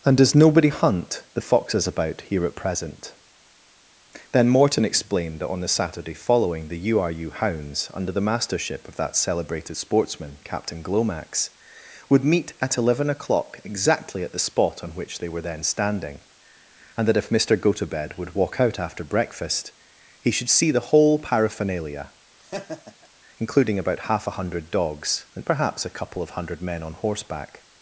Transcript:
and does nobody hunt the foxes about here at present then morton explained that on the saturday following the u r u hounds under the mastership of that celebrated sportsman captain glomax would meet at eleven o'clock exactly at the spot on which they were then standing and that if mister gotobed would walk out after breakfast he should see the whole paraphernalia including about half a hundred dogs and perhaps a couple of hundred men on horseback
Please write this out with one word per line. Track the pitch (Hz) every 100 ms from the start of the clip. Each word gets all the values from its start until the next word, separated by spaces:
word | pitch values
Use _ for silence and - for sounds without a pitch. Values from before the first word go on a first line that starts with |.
and | 143 131
does | 131
nobody | 147 156 151 151
hunt | - 160 92 - - -
the | -
foxes | - 123 - 104
about | 87 82 80 80
here | - 95
at | 85
present | - 95 87 82 - - - _ _ _ _ _ _ _ _ _ - -
then | 131 120
morton | 127 139 -
explained | 107 - - 95 82 80
that | 82
on | 92
the | 87
saturday | - 87 - 80
following | 78 - 120 95 82 78
the | 85
u | 98 110
r | 87
u | 82 82
hounds | - 110 82 73 69 -
under | - 92
the | 95 104
mastership | 117 - 92 - 71 -
of |
that | - 78
celebrated | - - 85 78 80 -
sportsman | 80 - 107 110 - 76 73
captain | - - - 82
glomax | 82 101 113 80 73 - - _ - - - - -
would | 139
meet | 139 175 - -
at | 131 -
eleven | 117 123 147
o'clock | 139 - 95 - -
exactly | - 98 107 160 - 95
at | 90
the | 87
spot | - - 92 -
on | 85
which | 85 - -
they | 87
were | 82
then | 82 78
standing | 73 - 104 104 78 69 _ _ _ _ _ _ - -
and |
that | 110 107
if | -
mister | 117 - 104
gotobed | 107 95 85 78 76 -
would | 85
walk | 87 90 -
out | 123 98
after | 85 -
breakfast | 78 101 - - 82 - - _ _ _ _ _
he | 123
should | - 123
see | - 165
the | 120 -
whole | 151 151 151
paraphernalia | - 117 110 - 101 90 78 71 71 _ _ _ _ 202 - 160 - - - _ - -
including | 110 - 113 98
about | 92 85 -
half | 110 107
a | 98
hundred | 90 85 78
dogs | 101 82 76 71 - -
and | -
perhaps | - 143 - -
a | -
couple | - 90 95
of | 82
hundred | - 85 82
men | 90 85
on | 82
horseback | 82 107 104 - 78 - - _ _